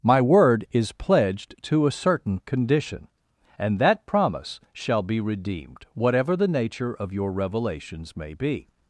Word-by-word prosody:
"My 125 +4 +6
word 125 - +6
is 115 -4 0
pledged 105 - +1
to 155 -1 +1
a 145 - +3
certain 130 - -1
condition; 140 +2 -1 0.5
and 100 -1 -2
that 210 +2 +4
promise 205 -3 -1
shall 110 -2 -2
be 110 +5 -3
redeemed, 100 - -7
whatever 125 +9 +1
the 205 +1 +2
nature 120 -5 -3
of 100 -4 -9
your 100 -1 -3
revelations 95 -5 -6
may 75 -2 -11
be." 135 - -5
115 Hz, 150 wpm, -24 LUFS, 100-145 Hz, 0.5 s, My